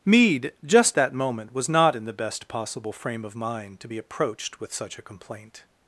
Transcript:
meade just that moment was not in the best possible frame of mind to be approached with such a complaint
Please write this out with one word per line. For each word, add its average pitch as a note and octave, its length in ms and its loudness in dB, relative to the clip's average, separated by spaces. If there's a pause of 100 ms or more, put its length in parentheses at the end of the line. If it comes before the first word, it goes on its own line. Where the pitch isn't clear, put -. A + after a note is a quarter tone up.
meade G3 500 4 (120)
just A3+ 320 6
that C3+ 180 2
moment A#2+ 400 -4
was B2+ 140 -4
not D#3+ 260 4
in A2 120 -8
the A2 80 -8
best G#2+ 340 -8
possible A2 440 -8
frame A2+ 320 -8
of G#2 120 -14
mind A2 440 -8
to A#2+ 80 -18
be A2+ 120 -10
approached - 600 -6
with G#2+ 140 -12
such - 260 -10
a A2 40 -20
complaint G#2+ 640 -20 (220)